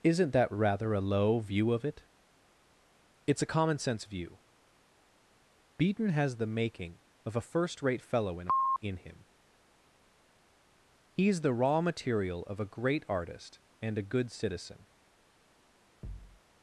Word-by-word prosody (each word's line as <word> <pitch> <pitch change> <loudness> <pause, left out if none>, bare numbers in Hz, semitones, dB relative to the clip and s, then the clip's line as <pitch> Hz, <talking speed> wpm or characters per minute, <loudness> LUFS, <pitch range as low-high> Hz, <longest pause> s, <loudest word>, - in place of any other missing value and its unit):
"Isn't 165 -1 +5
that 125 -4 +5
rather 105 +1 +1
a 100 - +1
low 100 +4 +3
view 105 +1 +1
of 115 +2 0
it?" 150 +1 -5 1.2
"It's 145 +1 +3
a 150 - -4
common 160 -1 +3
sense 125 -6 -2
view. 95 -5 -10 1.4
Beaton 200 +7 +2
has 145 -7 +1
the 115 -1 -2
making 110 -6 -4 0.2
of 115 - -7
a 120 - -2
first 170 -2 -1
rate 130 -4 +1
fellow 100 -8 -1
in - - -11 0.3
in - - -6
him. - - -20 1.8
He's 190 -1 +3
the 145 -5 +3
raw 135 +6 +4
material 110 - -1
of 100 0 -10
a 105 - -2
great 130 +9 -1
artist 85 -1 -6 0.2
and 110 -1 -4
a 100 -2 -5
good 125 -2 0
citizen. 95 -7 -7
115 Hz, 135 wpm, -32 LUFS, 105-150 Hz, 1.8 s, Isn't